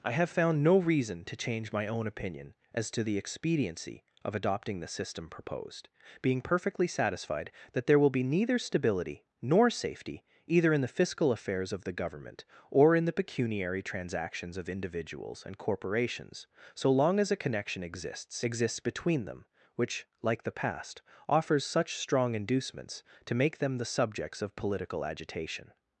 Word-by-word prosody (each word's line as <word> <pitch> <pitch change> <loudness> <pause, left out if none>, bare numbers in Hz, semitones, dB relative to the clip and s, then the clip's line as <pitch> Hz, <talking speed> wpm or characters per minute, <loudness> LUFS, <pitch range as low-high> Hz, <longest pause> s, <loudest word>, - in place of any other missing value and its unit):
I - - -1
have 175 0 +2
found 165 -4 +3
no 180 +5 +9
reason 140 - +1
to - - -8
change 110 -2 -4
my 105 -1 -1
own 110 +1 -3
opinion 85 -9 -8 0.2
as 115 -1 -2
to 115 - -1
the 105 -2 -1
expediency 135 - -3 0.2
of - - -4
adopting 95 0 -2
the 80 - -9
system 80 -1 -7
proposed, - - -11 0.3
being 130 -1 +2
perfectly 180 - +1
satisfied 105 - -2 0.2
that 130 - -1
there 145 -1 +8
will 145 0 +8
be 130 -1 +1
neither 205 - +3
stability 100 - 0 0.2
nor 190 - +7
safety 240 +1 -6 0.2
either 165 -2 +6
in 150 - +4
the 125 - 0
fiscal 180 +2 +2
affairs 95 -4 -3
of 100 -3 -6
the 95 - -4
Government 85 -5 -8 0.3
or 150 +4 +9
in 165 0 +4
the 170 - +1
pecuniary 105 - -2
transactions 90 -1 -6
of 90 - -7
individuals 90 -4 -7
and - - -13
corporations 115 +5 -2 0.3
so 135 - +3
long 155 +9 +5
as 205 - +3
a 205 - +1
connection 100 -4 -2
exists 85 +7 -8
exists 115 -1 0
between 135 - -1
them - - -13 0.3
which, - - -2
like - - 0
the - - -3
past, - - -5 0.3
offers 155 -1 +4
such 165 +2 0
strong 125 -4 +2
inducements 125 +5 -3 0.2
to - - -2
make 145 +6 +2
them 135 -3 0
the 120 - -3
subjects 110 -1 -2
of 105 -1 -5
political 100 -4 -3
agitation. - - -7
120 Hz, 165 wpm, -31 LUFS, 100-160 Hz, 0.3 s, no